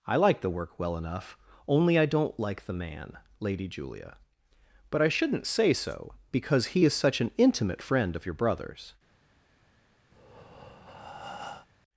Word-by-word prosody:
"I 110 - 0
like 190 +2 +5
the 95 - -2
work 85 -1 -8
well 85 -1 -3
enough; 85 +3 -9 0.3
only 165 +4 +5
I 155 - +5
don't 155 -4 0
like 105 -3 -5
the - - -7
man, 85 -4 -10 0.2
Lady 95 -2 -4
Julia. 75 -5 -12 0.7
But 155 +1 0
I 155 - +5
shouldn't 325 - 0
say - - +4
so, - - -6 0.2
because - - +1
he 180 -3 +4
is 150 -2 +5
such 140 -2 +2
an 120 - -1
intimate 245 +2 +3
friend 120 -11 0
of 85 - -9
your 90 - -5
brother's." 110 +2 -4
110 Hz, 145 wpm, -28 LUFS, -, 0.7 s, like